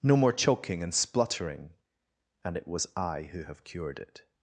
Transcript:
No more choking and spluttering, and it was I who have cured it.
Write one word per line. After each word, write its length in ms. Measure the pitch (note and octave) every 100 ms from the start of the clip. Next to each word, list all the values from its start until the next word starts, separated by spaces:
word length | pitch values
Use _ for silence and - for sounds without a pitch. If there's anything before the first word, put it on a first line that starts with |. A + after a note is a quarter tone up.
No 140 | C3+ C#3
more 160 | C3
choking 500 | A#2 - B2+ - F2
and 140 | E2+
spluttering, 760 | - - A#2+ A#2 - E2+ C#2+ D2+ _ _ _ _ _ _ _
and 120 | F2+ E2+
it 100 | -
was 200 | E2+ -
I 280 | - F2+ D2+
who 200 | D2+ F2
have 220 | D#2 D2+
cured 340 | - F2+ D#2 C#2
it. 240 | - - _ _